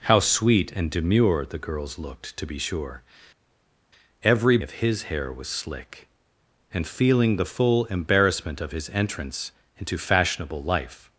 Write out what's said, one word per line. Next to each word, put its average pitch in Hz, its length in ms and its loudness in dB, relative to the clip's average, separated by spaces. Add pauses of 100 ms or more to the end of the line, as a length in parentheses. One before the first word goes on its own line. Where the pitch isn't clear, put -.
How 110 140 6
sweet 107 520 2
and 85 180 -2
demure 87 560 2
the 73 140 -10
girls 73 400 -8
looked, 69 380 -12
to - 100 -8
be 73 100 -10
sure! 69 460 -8 (1200)
Every 117 360 6
if - 220 -6
his 113 220 0
hair 69 280 -6
was 65 160 -10
slick, - 640 -12 (640)
and 87 120 -2
feeling 120 520 4
the 90 80 0
full 120 400 2
embarrassment 92 760 2
of 73 140 -8
his 80 160 -6
entrance 101 640 -4 (260)
into 85 180 -6
fashionable 82 640 0
life. 73 480 -4 (100)